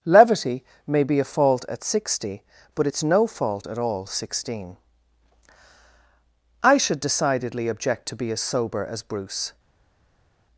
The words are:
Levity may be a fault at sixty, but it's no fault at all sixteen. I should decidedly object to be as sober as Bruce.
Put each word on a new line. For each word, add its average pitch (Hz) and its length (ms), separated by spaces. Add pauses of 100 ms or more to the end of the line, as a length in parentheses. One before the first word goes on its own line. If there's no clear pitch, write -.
Levity 180 580 (240)
may 147 160
be 139 160
a 135 40
fault 135 460
at - 140
sixty, - 580 (320)
but 147 140
it's 143 180
no 196 240
fault 104 400
at 110 120
all 107 280
sixteen. 101 720 (1800)
I 269 160
should 151 220
decidedly 127 680
object 113 400
to 120 80
be 113 140
as 110 100
sober 113 460
as 110 160
Bruce. - 520 (1040)